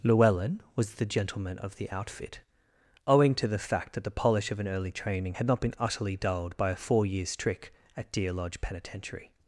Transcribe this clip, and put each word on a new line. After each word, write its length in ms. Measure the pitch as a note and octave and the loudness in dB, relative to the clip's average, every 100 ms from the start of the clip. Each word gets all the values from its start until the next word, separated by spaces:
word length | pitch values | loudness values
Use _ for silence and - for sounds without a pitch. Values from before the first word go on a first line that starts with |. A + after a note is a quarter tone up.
Llewellyn 580 | A#2+ A2+ A2 F#2 G#2 G#3 - | 6 8 8 6 0 -4 -6
was 200 | - A2+ | -2 -2
the 100 | - | -2
gentleman 540 | G#2+ - G2 G#2 F#2 F#2+ | -2 0 -2 -4 -6 -6
of 160 | G2 | -10
the 140 | - G2+ | -8 -6
outfit, 480 | F#2+ - - - - _ _ _ _ _ _ | -6 -8 -10 -12 -14 _ _ _ _ _ _
owing 300 | - C#3 C#3+ | 4 6 6
to 120 | C3 A2+ | 4 0
the 120 | G#2 | 0
fact 340 | - F#2+ - | 0 -2 -2
that 100 | - | -6
the 80 | G#2 | -6
polish 400 | - A#2+ G#2+ - | 2 4 4 0
of 80 | G#2 | -4
an 80 | G2+ | -2
early 240 | F#2+ F#2 | -2 -4
training 440 | - - F#2+ F#2 | -4 -4 -2 -2
had 140 | F2+ B2+ | -2 0
not 140 | B2 | 2
been 140 | A#2+ - | 0 -2
utterly 380 | A2+ - G2+ | -4 -2 -4
dulled 400 | G2 G2+ F2+ E2+ - | -2 -2 -2 -6 -2
by 140 | F#2+ | -2
a 40 | |
four 300 | F#2 - A#2 | -2 2 2
years' 300 | G#2 F#2+ F2+ | 2 -2 -4
trick 380 | - A#2 F2+ - _ _ - | -4 -4 -4 -12 _ _ -14
at 140 | - | -6
Deer 200 | - F#2 | -2 -2
Lodge 300 | F2+ F2 - | -2 -6 -6
Penitentiary. 680 | - F2+ - G2 - F2 - _ | -8 -8 -12 -12 -12 -14 -16 _